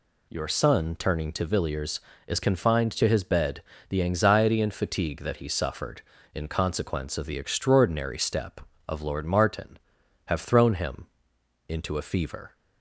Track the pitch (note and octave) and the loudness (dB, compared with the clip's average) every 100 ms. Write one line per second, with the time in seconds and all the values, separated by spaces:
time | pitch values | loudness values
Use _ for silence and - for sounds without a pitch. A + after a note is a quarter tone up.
0 | _ _ _ E2+ D#2 - D3+ A2+ D#2+ E2 | _ _ _ -8 -4 0 2 4 0 -2
1 | G2+ E2+ D#2 - E2 G#2 E2 D2+ D2+ - | 0 0 -2 -4 0 0 0 -2 -6 -8
2 | - - - F#2 - F#2 A2+ A#2 A2+ - | -14 -20 -6 -2 0 2 2 4 2 2
3 | A2 A2 F#2 F2 D2 D2 - - - F#2+ | 4 4 2 0 0 -6 -16 -20 -4 0
4 | F2 F2 G2+ G#2+ A2 A2 G#2+ - G2+ - | 0 2 4 6 4 2 0 -2 -4 -2
5 | E2 C#2+ D#2 - - - C2+ - A#1+ A1 | -4 -4 -8 -8 -6 -4 -4 -4 -10 -10
6 | _ _ _ D#2 D2+ - F#2 - D#2+ D2 | _ _ _ -10 -4 0 0 0 -4 -4
7 | C2+ - D2 C#2 C#2 - C3 C3+ A2 D#2 | -4 -6 -4 -6 -4 -4 4 6 6 2
8 | C#2 B1 - E2 F#2 - - _ - D#2 | -4 -6 -4 -4 -6 -14 -20 _ -8 -6
9 | D2+ D2 D#2 G2 A2 - - - _ _ | -4 -4 0 2 2 0 -14 -20 _ _
10 | _ _ - E2+ - A#2+ A#2+ F2+ D2+ - | _ _ -4 -4 4 6 6 2 -4 -6
11 | - _ _ _ _ _ - E2 - D2+ | -18 _ _ _ _ _ -6 -6 -2 -6
12 | - F#2+ D2+ - - _ _ _ | -2 -2 -2 -6 -14 _ _ _